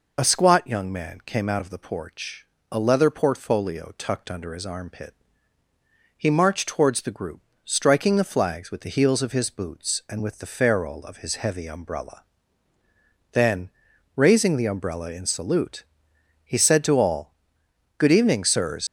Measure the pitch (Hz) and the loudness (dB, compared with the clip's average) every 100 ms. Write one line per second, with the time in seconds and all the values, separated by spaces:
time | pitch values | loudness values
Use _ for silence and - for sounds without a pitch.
0 | _ - 135 - 180 175 - 110 95 92 | _ -2 0 4 6 4 2 -4 -4 -6
1 | 82 90 - 113 101 101 92 90 - 90 | -8 -14 -6 -4 -2 -2 -4 -14 -8 -8
2 | 82 - - - _ _ _ 110 110 131 | -8 -14 -14 -14 _ _ _ -2 2 4
3 | 151 - 147 131 - 110 98 82 82 - | 4 2 0 0 -2 -2 0 -8 -12 -10
4 | - 101 - 90 85 82 98 90 90 - | -6 -6 -6 -12 -10 -10 -10 -10 -12 -14
5 | 76 _ _ _ _ _ _ _ _ _ | -18 _ _ _ _ _ _ _ _ _
6 | _ _ 156 151 185 196 - - 143 120 | _ _ 2 4 4 2 -6 2 2 2
7 | - 101 92 71 _ _ - - 143 143 | -8 -8 -10 -10 _ _ -6 0 4 4
8 | 208 202 190 135 92 82 87 98 85 - | 2 0 0 0 0 -2 -12 -12 -4 2
9 | 135 131 127 127 120 - 87 - - - | 2 2 -2 -2 -4 -6 -10 -8 -6 -6
10 | - 107 107 - - - 123 104 78 73 | -6 -6 -6 -8 -16 2 2 4 -2 -10
11 | 65 - - - 110 90 82 80 82 78 | -16 -14 -10 -4 -4 -6 -10 -12 -10 -10
12 | 65 - _ _ _ _ _ _ _ _ | -10 -16 _ _ _ _ _ _ _ _
13 | _ _ _ 123 120 95 90 _ _ _ | _ _ _ 2 2 2 -8 _ _ _
14 | _ - 143 220 208 139 113 98 90 85 | _ 4 6 6 4 0 0 -2 -4 -6
15 | 82 87 95 - 90 170 107 - _ _ | -8 -8 -6 -6 -2 -2 -2 -10 _ _
16 | _ _ _ _ _ 123 - 156 147 139 | _ _ _ _ _ 0 4 2 4 2
17 | 98 76 76 _ _ _ _ _ _ _ | 2 0 -10 _ _ _ _ _ _ _
18 | 151 180 233 117 92 117 85 80 - | 4 6 4 2 0 0 -2 -6 -8